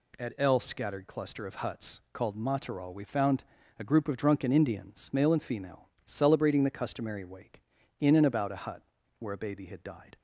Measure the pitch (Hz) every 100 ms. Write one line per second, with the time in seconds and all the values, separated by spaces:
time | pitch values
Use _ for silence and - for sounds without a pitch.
0 | _ - 120 - 139 127 - - 110 98
1 | 95 - 101 - 98 - 117 87 - -
2 | _ - 117 104 120 135 - 98 90 92
3 | 101 139 139 135 _ _ _ - 104 156
4 | 151 127 147 147 127 147 143 101 98 -
5 | - 135 151 165 - 107 92 - _ _
6 | - - 147 151 151 143 135 - 117 -
7 | 113 104 90 95 - - _ _ _ _
8 | 143 156 151 117 101 95 - 92 _ _
9 | _ _ 110 98 107 101 87 95 98 87
10 | - -